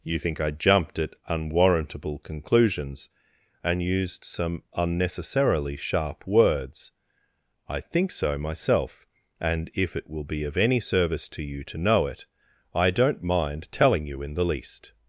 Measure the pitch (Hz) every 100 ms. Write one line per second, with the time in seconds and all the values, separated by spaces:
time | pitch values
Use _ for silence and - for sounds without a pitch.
0 | 82 82 85 78 78 76 - 98 80 -
1 | 78 - - 82 78 80 92 85 76 76
2 | 80 73 - 78 - 117 113 85 69 67
3 | - _ _ _ _ _ 87 90 90 92
4 | 92 - - - 85 85 _ - 85 85
5 | 90 - - 135 135 82 71 71 - 87
6 | 78 - - 104 104 73 67 - - _
7 | _ _ _ _ _ _ - 76 - 170
8 | 185 - 76 71 78 80 - 107 67 -
9 | _ _ _ _ 82 82 82 - 92 -
10 | - 78 73 76 73 82 113 127 - 92
11 | 85 78 - - 73 69 - - 92 110
12 | 71 64 - _ _ _ _ 87 92 98
13 | 131 135 87 90 73 76 - - 139 90
14 | 73 69 73 76 87 71 - - - _